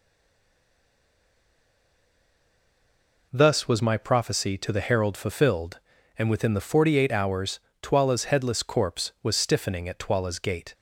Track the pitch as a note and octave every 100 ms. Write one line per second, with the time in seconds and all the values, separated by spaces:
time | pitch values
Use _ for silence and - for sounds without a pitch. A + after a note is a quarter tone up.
0 | _ _ _ _ _ _ _ _ _ _
1 | _ _ _ _ _ _ _ _ _ _
2 | _ _ _ _ _ _ _ _ _ _
3 | _ _ _ B2 D3+ C#3+ - A2+ A2+ A2
4 | - B2 - A2+ G#2 F#2+ - G2+ - A#2+
5 | G#2 F#2+ G#2+ - C#3+ F2 E2+ - _ _
6 | _ - A2 A2 A#2 G2+ - D#3 D#3 C#3+
7 | C3 A2 G2 F#2+ G2 - _ _ - C#3+
8 | C3+ A#2+ - C#3+ B2+ A2 - B2+ F2+ -
9 | - _ A2+ - - D3+ - F2+ F2 -
10 | - G2 F#2 F2 - E2+ - -